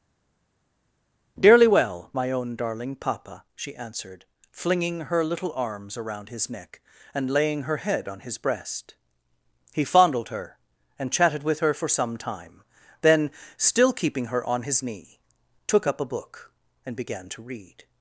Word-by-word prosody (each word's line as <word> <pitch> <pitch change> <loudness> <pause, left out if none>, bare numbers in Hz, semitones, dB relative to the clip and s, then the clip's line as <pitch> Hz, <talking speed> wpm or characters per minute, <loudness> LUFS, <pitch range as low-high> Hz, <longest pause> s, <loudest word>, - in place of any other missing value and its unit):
"Dearly 230 +4 +10
well, 95 - +2
my 130 -1 -2
own 125 -2 -3
darling 120 +3 -5
papa," - - -7
she - - -8
answered, 110 -6 -10 0.3
flinging 170 -1 -1
her 165 +2 0
little 170 +2 -4
arms 105 -5 -6
around 110 -2 -8
his 115 -3 -3
neck, - - -13 0.3
and 135 -2 -3
laying 145 +1 +1
her 155 +2 -3
head 200 +2 -2
on 95 0 -9
his - - -7
breast. - - -5 0.8
He 150 - 0
fondled 150 -7 +5
her, - - -9 0.4
and 130 -1 -6
chatted 160 -4 +3
with 155 0 0
her 155 -3 +2
for 160 - -5
some 115 -3 +1
time, - - -10 0.4
then, 155 -2 +5 0.3
still 250 +2 +5
keeping 140 - -3
her 125 0 -3
on 120 0 -2
his 140 0 +1
knee, 90 - -10 0.5
took 210 0 +3
up - - -1
a - - -5
book 475 -1 -10 0.3
and 125 -3 -9
began 95 -6 -8
to 110 - -9
read. 115 -7 -14
135 Hz, 155 wpm, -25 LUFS, 115-165 Hz, 0.8 s, Dearly